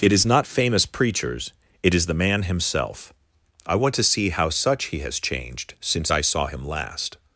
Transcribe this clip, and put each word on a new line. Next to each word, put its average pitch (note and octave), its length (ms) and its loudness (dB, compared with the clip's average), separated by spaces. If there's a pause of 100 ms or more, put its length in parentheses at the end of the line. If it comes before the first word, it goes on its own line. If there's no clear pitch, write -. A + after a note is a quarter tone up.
"It G2+ 100 6
is G2+ 140 4
not B2 220 4
famous A#2+ 400 2
preachers; C2 640 -2 (300)
it F2+ 100 6
is E2+ 140 2
the E2 80 0
man G2 280 2
himself; E2+ 680 -4 (540)
I E2+ 80 0
want C3+ 200 2
to A#2+ 80 0
see G2+ 260 2
how E2 200 0
such C3 360 0
he - 140 -6
has C#2 200 -6
changed B1 600 -6
since - 320 -2
I D2+ 120 2
saw D2 260 0
him C2+ 180 -6
last." D2 540 -6 (200)